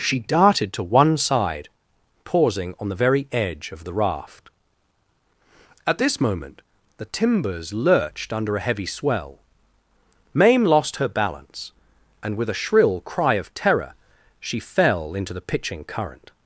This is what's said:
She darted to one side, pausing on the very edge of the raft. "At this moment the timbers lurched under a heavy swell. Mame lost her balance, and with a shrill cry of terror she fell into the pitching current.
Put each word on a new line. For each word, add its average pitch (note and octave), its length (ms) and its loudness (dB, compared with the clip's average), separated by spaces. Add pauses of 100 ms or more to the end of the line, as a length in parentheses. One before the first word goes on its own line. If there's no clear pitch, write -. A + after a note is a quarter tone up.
She - 160 -2
darted D#3 560 2
to G2+ 240 0
one D#3 180 6
side, F#2+ 540 -2 (540)
pausing G2 560 0
on G#2+ 100 -4
the F#2+ 120 -4
very C3+ 300 2
edge F#2 400 -4
of E2 120 -16
the F2 100 -10
raft. F2+ 560 -4 (1400)
"At E3 140 -2
this C4+ 200 -2
moment F2 440 -4 (340)
the G#2+ 80 -10
timbers G#2 720 -2
lurched A#2 600 0
under A2 220 -2
a G2+ 120 -4
heavy G2+ 200 -2
swell. F2 540 -4 (920)
Mame A3+ 320 6
lost D3+ 380 2
her B2+ 60 0
balance, E2 640 -6 (500)
and G#2+ 140 -4
with A2 120 -2
a G2 120 -6
shrill B2+ 420 2
cry C#3+ 340 0
of F#2 200 -6
terror A#2 400 0 (440)
she - 200 -8
fell F#2 560 0
into F#2+ 180 -6
the F2+ 140 -10
pitching F2 360 -6
current. - 480 -10 (140)